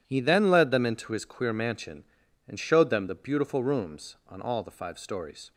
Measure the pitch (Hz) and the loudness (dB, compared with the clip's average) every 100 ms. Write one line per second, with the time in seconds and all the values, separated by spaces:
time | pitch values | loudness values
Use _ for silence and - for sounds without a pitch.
0 | _ 135 127 190 202 180 143 127 120 110 | _ 0 4 4 6 6 6 4 2 -2
1 | - 110 - - 120 110 117 110 - 73 | -4 -6 -6 -4 -2 -2 -4 -4 -10 -16
2 | - _ _ _ - 104 - 160 151 110 | -20 _ _ _ -14 -12 2 4 4 2
3 | 95 90 - 143 139 139 123 139 90 73 | -2 -8 -4 -2 -2 -2 0 -2 -4 -12
4 | - - _ 95 107 120 95 - 90 85 | -18 -20 _ -12 -6 -6 -6 -10 -10 -10
5 | - 98 78 - - | -8 -8 -8 -14 -20